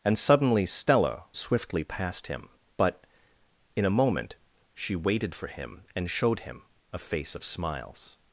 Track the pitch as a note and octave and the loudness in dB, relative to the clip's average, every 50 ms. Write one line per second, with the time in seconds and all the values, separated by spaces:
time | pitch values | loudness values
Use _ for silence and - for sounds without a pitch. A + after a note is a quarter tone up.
0 | _ G#2 G#2+ - - - C#3+ C#3 C#3+ B2+ A#2 G#2 F#2+ F2+ - - - - C#3 A#2+ | _ 2 2 4 6 6 6 6 6 4 4 4 4 2 2 2 4 4 6 6
1 | F2+ C2+ A1 - - _ - - - - A#2+ A#2 - - - E2+ D2+ - - - | 4 2 0 -6 -14 _ -6 -6 -2 0 0 -2 -2 -2 -4 -4 -4 -4 -6 -4
2 | F#2+ F2+ - - - - C2+ A#1+ - - _ _ _ _ _ - G2 F2+ - - | -4 -4 -4 -6 -6 -6 -8 -8 -10 -16 _ _ _ _ _ 2 2 2 2 -2
3 | - _ _ _ _ _ _ _ _ _ _ _ _ _ _ A2 G2+ F#2+ G2 A#2 | -20 _ _ _ _ _ _ _ _ _ _ _ _ _ _ 0 0 2 4 4
4 | C3+ C3 F#2 C2 A1+ - - _ _ _ _ _ _ _ _ - - - G2 E2+ | 2 2 0 -2 -4 -8 -16 _ _ _ _ _ _ _ _ -10 -4 -4 -4 0
5 | D#2+ F#2+ G#2 A2+ G#2+ F#2 - - - - - - C#2 A#1 - - - _ - F#2+ | 0 0 0 0 -2 -4 -6 -8 -10 -10 -10 -10 -12 -12 -12 -18 -20 _ -6 -6
6 | F2+ E2+ - - B2 A#2 A2+ - - - B1 E2+ - _ _ _ _ _ - G2+ | -4 -4 -2 0 0 0 0 -2 -6 -14 -14 -16 -18 _ _ _ _ _ -12 -12
7 | - - F2 D#2 D2+ - - - - - - - E2+ D#2+ D2+ C2 A1+ G1+ - - | -6 -4 -4 -2 -2 -4 -6 -4 -4 -6 -4 -4 -4 -4 -4 -6 -8 -12 -14 -16
8 | - - - _ _ _ | -16 -16 -18 _ _ _